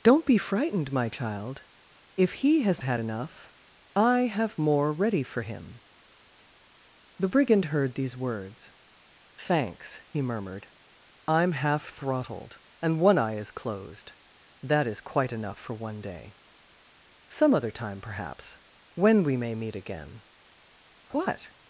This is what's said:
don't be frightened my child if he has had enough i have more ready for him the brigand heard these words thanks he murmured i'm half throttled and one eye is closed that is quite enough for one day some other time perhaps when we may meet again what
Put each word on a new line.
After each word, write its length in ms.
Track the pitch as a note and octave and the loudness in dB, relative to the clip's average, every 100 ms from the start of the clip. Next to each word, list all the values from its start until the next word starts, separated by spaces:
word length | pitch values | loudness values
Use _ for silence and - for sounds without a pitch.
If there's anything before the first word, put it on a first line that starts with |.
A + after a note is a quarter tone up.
don't 220 | A3+ D4 | 8 6
be 120 | - A3 | 6 2
frightened 540 | - G3 D#4+ G3 C3+ | 2 -2 0 -2 0
my 180 | C3+ A#2 | 0 -2
child 540 | - A2+ G#2 G#2+ C3+ - - - - - - | -2 -6 -4 -8 -12 -16 -20 -20 -20 -12 0
if 240 | F3+ - | 0 2
he 220 | C#4 D#4+ | 2 4
has 180 | G#3 - | 2 0
had 180 | B2+ A#2+ | 0 -2
enough 560 | A2+ A2 C#3+ - - - - - - G3 | -2 -4 -6 -10 -20 -20 -20 -20 -4 2
i 300 | A#3 B3 B3 | 4 4 2
have 320 | G3+ A3 - | 0 -2 0
more 340 | D3+ D3 D3 | 2 4 2
ready 300 | D3+ G#3+ G3 | 2 0 0
for 180 | B2+ - | -2 -6
him 400 | G#2 G2+ F#2 A2+ - - - - - - - - - - - - - - | -6 -8 -12 -18 -20 -20 -20 -20 -20 -20 -20 -20 -20 -20 -20 -20 -20 -4
the 120 | F#3 | 2
brigand 360 | C4 C#4 G#3+ D#3 | 2 6 4 4
heard 280 | D3+ C3+ | 0 0
these 220 | B2 C3 B2+ | -2 -4 -2
words 560 | B2+ A2 F#2+ A2 - - - - - - - - | -4 -4 -6 -12 -20 -20 -20 -20 -20 -20 -20 -18
thanks 640 | - E3+ A2 - - - - | -2 0 0 -6 -16 -16 -6
he 140 | D3+ | -4
murmured 480 | B2+ A2+ G2 F#2+ - - - - - - - | -2 -4 -6 -10 -14 -20 -20 -20 -20 -12 0
i'm 260 | D#3+ F3+ | 2 2
half 360 | C#3 D3 D3+ - | 0 0 -2 -4
throttled 680 | - C#3 C3 A#2+ G2+ - - - - | -8 -4 -4 -4 -10 -12 -18 -20 -4
and 180 | E3 D#3+ | -2 4
one 160 | F#3 F3+ | 6 6
eye 220 | A2 G#2+ | 2 -2
is 120 | G#2 | -8
closed 640 | - B2 G2+ G2 G#2 - - - - - - | -8 -6 -6 -8 -16 -18 -20 -20 -20 -20 -16
that 240 | C3 D3+ B2+ | 0 0 0
is 140 | G#2 | -4
quite 320 | - C#3+ B2+ | -4 -2 -2
enough 260 | A2+ G#2 G2+ | -4 -6 -8
for 140 | - | -10
one 300 | A2+ A2 G#2+ | -8 -8 -8
day 320 | G2+ E2+ A1+ - - - - - - - - - - | -10 -12 -14 -20 -20 -20 -20 -20 -20 -20 -20 -20 -16
some 280 | - D4+ | 2 4
other 160 | F#3 A#2 | 4 0
time 320 | - A#2 G2 | -6 -8 -8
perhaps 560 | A2+ G2+ E2 - - - - - - | -10 -8 -8 -10 -14 -16 -20 -20 -14
when 280 | - G#3 A3 | 2 4 6
we 140 | D3+ B2+ | 4 0
may 180 | A#2+ | -2
meet 220 | A2 A2+ G2+ | -4 -6 -8
again 440 | F#2+ F2+ D2 A2 - - - - - - - - - | -10 -10 -12 -16 -20 -20 -20 -20 -20 -20 -20 -20 -6
what 420 | C#4 F#4 - - - | -4 -2 -6 -12 -18